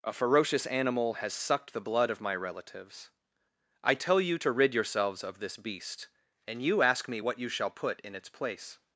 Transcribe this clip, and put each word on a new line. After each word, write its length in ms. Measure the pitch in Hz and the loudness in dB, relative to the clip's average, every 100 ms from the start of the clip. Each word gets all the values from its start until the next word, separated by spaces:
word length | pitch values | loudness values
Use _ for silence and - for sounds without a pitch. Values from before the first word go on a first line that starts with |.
A 100 | 110 | -6
ferocious 520 | - 123 147 147 139 | 0 6 6 6 0
animal 500 | - 131 131 123 117 | 0 0 0 2 0
has 160 | 107 107 | -2 -6
sucked 440 | - - 143 - | -6 0 0 0
the 80 | 113 | -8
blood 280 | 104 113 117 | 0 2 2
of 120 | 104 | 0
my 120 | 104 | -2
relatives. 760 | 95 92 87 - 95 95 - - _ _ _ _ _ _ _ | -2 -4 -8 -12 -16 -16 -18 -20 _ _ _ _ _ _ _
I 120 | - | 0
tell 260 | 135 170 190 | 0 2 2
you 160 | 180 170 | 2 0
to 120 | 147 | 0
rid 220 | 120 135 | 4 4
yourselves 520 | 120 104 107 101 95 | 4 0 0 0 -2
of 160 | 92 95 | -10 -8
this 160 | 98 - | -10 -8
beast, 500 | 110 92 - - - _ _ _ - | -10 -10 -10 -12 -16 _ _ _ -12
and 160 | 117 | -4
you 180 | 139 208 | 0 4
ask 280 | 127 127 - | 4 4 -2
me 100 | 113 | -4
what 220 | 113 120 | -4 -4
you 100 | 123 | -6
shall 220 | - 117 | -2 -4
put 300 | - 135 95 | -2 -4 -4
in 140 | 104 | -8
its 140 | 98 - | -12 -14
place! 480 | - 131 98 - - _ | -6 -6 -6 -12 -18 _